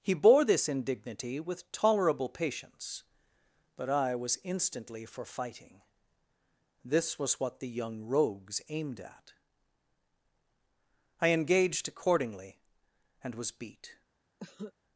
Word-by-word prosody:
He 190 - +1
bore 235 - +9
this - - +4
indignity 130 -1 -4
with 180 +2 -8
tolerable 185 -11 +3
patience, 160 0 -6 0.7
but 130 - -7
I 135 -3 +1
was 120 0 0
instantly 180 -12 -3
for - - -11
fighting. 125 -3 -10 1.0
This 165 +4 +1
was 140 -3 +1
what 130 -1 -4
the 130 - -7
young 115 -2 -7
rogues 105 -6 0
aimed 150 -9 -6
at. - - -19 1.9
I 165 0 +5
engaged 180 +3 +3
accordingly, 115 - -1 0.6
and 125 -3 -7
was 120 -2 -4
beat. - - -15
135 Hz, 110 wpm, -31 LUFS, 120-165 Hz, 1.9 s, bore